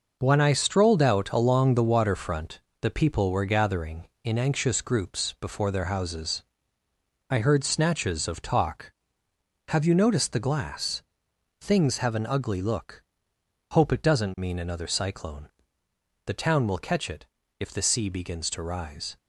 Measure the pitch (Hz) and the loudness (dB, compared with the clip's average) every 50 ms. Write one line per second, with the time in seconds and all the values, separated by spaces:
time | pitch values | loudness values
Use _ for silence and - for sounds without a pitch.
0 | _ _ _ _ 131 127 143 147 147 147 139 - - - - 196 208 226 226 160 | _ _ _ _ 2 4 4 6 4 4 2 2 0 0 4 4 6 6 6 6
1 | 147 127 104 98 98 - - 120 117 123 127 131 131 135 123 120 117 113 117 117 | 6 4 4 2 0 0 0 2 4 4 4 4 4 4 4 4 4 4 4 4
2 | 110 104 92 - - - 87 78 85 - - - _ _ _ _ - 113 - - | 4 2 0 -2 -2 -4 -4 -4 -6 -8 -14 -20 _ _ _ _ -4 -4 0 2
3 | 156 151 - 113 101 92 90 98 101 95 104 107 107 104 98 87 80 80 80 85 | 0 2 2 2 0 2 2 0 0 2 2 2 2 2 0 -2 -4 -6 -8 -10
4 | - _ _ _ _ 117 110 117 123 139 135 - - 127 110 - - - 127 110 | -12 _ _ _ _ -2 -2 0 0 0 -2 0 0 0 -2 -2 -2 0 0 0
5 | 90 - - - - - - _ - 98 - - 104 101 95 95 90 87 98 95 | 0 -4 -6 -8 -8 -8 -8 _ -12 -10 -4 -2 -2 -2 0 -2 -2 -2 -2 -2
6 | 92 85 85 80 80 82 - - _ _ _ _ _ _ _ _ _ _ _ _ | -4 -4 -6 -8 -6 -6 -8 -8 _ _ _ _ _ _ _ _ _ _ _ _
7 | _ _ _ _ _ _ 135 120 107 143 147 139 135 - - - 156 170 165 - | _ _ _ _ _ _ -2 0 4 4 2 2 2 0 0 0 2 0 0 0
8 | - 98 85 76 - - 82 - - - - 117 90 78 - - - - _ _ | -2 -2 -2 -2 -4 -6 -6 -8 -6 0 0 2 0 0 -4 -10 -18 -20 _ _
9 | _ _ _ _ _ _ _ _ _ _ _ _ _ - - 156 147 170 170 175 | _ _ _ _ _ _ _ _ _ _ _ _ _ -2 -2 2 4 4 4 6
10 | 202 240 214 147 - - - 120 104 131 151 151 104 73 - - - - - - | 4 4 2 0 -2 -2 -4 -2 -2 -2 -2 -2 -4 -8 -8 -8 -6 -6 -6 -8
11 | _ _ _ _ _ _ _ _ _ _ _ _ - - 202 202 160 131 - - | _ _ _ _ _ _ _ _ _ _ _ _ -2 2 2 4 4 2 0 0
12 | 127 120 110 110 110 - 135 139 127 113 101 90 92 110 113 92 - - - - | -2 -2 -2 -2 -4 -2 -2 -2 -2 -2 -2 -2 -2 -2 -2 -4 -6 -12 -20 -20
13 | _ _ _ _ _ _ _ _ _ _ _ _ _ _ - 165 151 - 131 117 | _ _ _ _ _ _ _ _ _ _ _ _ _ _ 2 2 4 4 0 0
14 | - 160 156 117 107 95 92 - 92 90 87 87 87 87 87 85 85 - - - | 2 0 2 2 0 -4 -4 -6 -4 -4 -4 -4 -4 -4 -6 -6 -6 -6 -4 -4
15 | 98 98 101 - - 80 76 73 73 - _ _ _ _ _ _ _ _ _ _ | -4 -4 -6 -8 -12 -12 -12 -12 -16 -18 _ _ _ _ _ _ _ _ _ _
16 | _ _ _ _ _ - 104 - - 165 160 143 120 104 92 87 - - 180 165 | _ _ _ _ _ -8 -8 -4 -2 0 2 2 2 0 -2 -4 -2 -4 -4 -4
17 | - - 82 - - _ _ _ _ _ _ _ 101 - - 101 - - - 120 | -4 -8 -10 -12 -16 _ _ _ _ _ _ _ -10 -6 -6 -4 -2 0 0 -2
18 | 107 98 90 92 87 - 87 85 - - - - 82 85 90 90 82 73 73 - | -2 -4 -4 -6 -6 -6 -8 -6 -6 -8 -8 -6 -6 -6 -6 -6 -8 -10 -10 -12
19 | - - - _ _ | -12 -12 -12 _ _